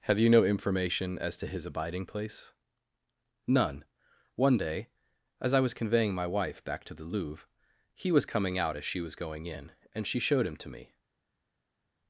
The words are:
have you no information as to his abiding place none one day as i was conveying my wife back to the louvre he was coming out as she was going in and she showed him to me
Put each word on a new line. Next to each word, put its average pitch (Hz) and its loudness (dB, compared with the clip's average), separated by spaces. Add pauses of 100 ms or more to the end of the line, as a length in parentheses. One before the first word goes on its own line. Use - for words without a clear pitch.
have 104 4
you 113 6
no 117 10
information 95 0
as 87 -4
to - -6
his 82 -6
abiding 85 -4
place - -8 (960)
none 92 0 (500)
one 131 4
day 87 -2 (500)
as 127 0
i 135 4
was 131 2
conveying 110 2
my 90 -2
wife 92 -2
back 76 -6
to - -12
the 80 -10
louvre 82 -6 (460)
he - -4
was 156 6
coming 92 0
out 80 0
as 73 -8
she 90 -4
was 82 -6
going 80 -8
in 76 -10 (220)
and 107 -4
she 123 -2
showed 131 2
him 80 -4
to - -12
me 60 -14 (1160)